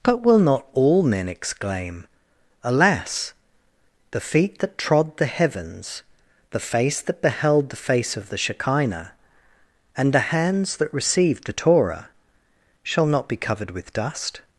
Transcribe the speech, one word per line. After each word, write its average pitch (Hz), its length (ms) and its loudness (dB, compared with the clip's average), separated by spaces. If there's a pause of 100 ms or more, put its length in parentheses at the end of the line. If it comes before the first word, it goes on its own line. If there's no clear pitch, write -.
But 247 200 2
will 233 160 6
not 143 340 4
all 151 300 4
men 98 260 0
exclaim, 90 760 -8 (560)
'Alas! 135 720 0 (800)
The 117 100 -4
feet 180 380 0
that - 180 -4
trod 156 400 2
the 160 80 0
heavens, 92 800 -4 (480)
the 113 80 -4
face 123 420 -2
that - 200 -4
beheld 147 460 2
the - 80 -12
Face - 400 -2
of 101 140 -10
the 101 80 -6
Shekinah, 123 760 -2 (840)
and 135 160 2
the 131 180 2
hands 185 460 -2
that - 160 -2
received 151 520 0
the 101 60 -8
Torah, 107 600 2 (680)
shall - 240 0
not 143 220 0
be 117 80 -4
covered 104 360 -6
with 90 200 -10
dust!'" - 480 -6 (200)